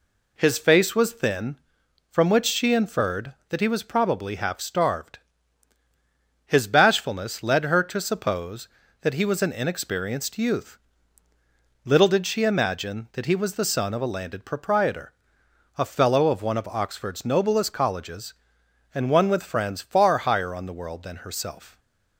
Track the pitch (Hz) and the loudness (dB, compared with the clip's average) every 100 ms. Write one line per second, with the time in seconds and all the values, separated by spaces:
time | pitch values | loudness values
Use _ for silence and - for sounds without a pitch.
0 | _ _ _ - 156 139 - 165 190 226 | _ _ _ 0 2 2 6 6 6 0
1 | 226 - 117 92 113 143 _ _ _ _ | 0 0 -2 -2 -6 -10 _ _ _ _
2 | _ - 170 220 226 - 240 233 214 - | _ 2 4 4 2 -2 2 2 0 0
3 | 98 90 127 - _ 170 214 226 - 233 | 0 -2 -8 -18 _ -2 -2 -2 -2 0
4 | 220 107 98 101 101 92 - 180 160 85 | 0 0 -4 -4 -4 -4 -4 0 0 0
5 | - - _ _ _ _ _ _ _ _ | -8 -20 _ _ _ _ _ _ _ _
6 | _ _ _ _ _ 147 101 143 202 214 | _ _ _ _ _ 2 4 4 6 4
7 | - 95 104 - 110 143 147 175 180 202 | -4 -6 -8 -6 0 0 2 0 0 -6
8 | - 214 - 90 85 113 - _ _ _ | -6 -2 -2 -2 -6 -12 -16 _ _ _
9 | 160 139 202 190 185 113 135 180 - 92 | -4 0 0 0 -2 -2 -4 -4 -4 -4
10 | 95 131 - - 240 151 - - _ _ | -4 -6 -6 -4 -2 -2 -6 -20 _ _
11 | _ _ _ _ _ _ _ _ 120 147 | _ _ _ _ _ _ _ _ 2 6
12 | 190 196 185 - 220 190 104 92 101 104 | 6 4 0 0 0 2 0 -2 -6 -8
13 | 110 - 127 185 208 - 208 - 101 117 | -8 -8 -2 -2 -2 -4 -2 -2 -2 -2
14 | 127 95 90 98 - 143 - 208 180 85 | -4 -4 -8 -10 -10 -8 0 2 2 -2
15 | 71 _ _ _ _ _ _ - 127 - | -14 _ _ _ _ _ _ -6 -4 2
16 | 127 131 156 107 107 113 104 110 101 - | 4 6 2 0 -2 -2 -4 -4 -4 -6
17 | 101 87 120 151 202 214 202 - 131 90 | -10 -8 -2 0 2 0 -2 -2 -2 -2
18 | - 85 - _ _ _ _ _ _ 139 | -10 -14 -14 _ _ _ _ _ _ -6
19 | 127 156 196 196 - 120 101 98 - 185 | 2 4 4 0 0 -2 -2 -6 -2 4
20 | 202 147 - 104 90 90 92 85 82 85 | 4 4 2 0 0 -6 -8 -8 -10 -10
21 | 92 87 95 - 95 76 - _ _ _ | -12 -12 -10 -8 -8 -12 -20 _ _ _
22 | _ | _